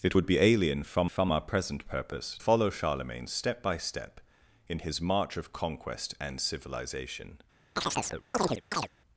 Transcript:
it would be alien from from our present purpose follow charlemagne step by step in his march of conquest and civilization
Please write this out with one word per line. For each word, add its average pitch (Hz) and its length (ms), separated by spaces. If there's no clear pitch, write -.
it 95 140
would 90 120
be 87 120
alien 87 460
from 87 260
from 92 240
our 78 100
present 87 460
purpose - 540
follow 110 320
charlemagne 64 560
step - 360
by 92 140
step - 460
in 82 140
his 80 220
march 92 340
of 85 160
conquest - 680
and 67 200
civilization 65 1000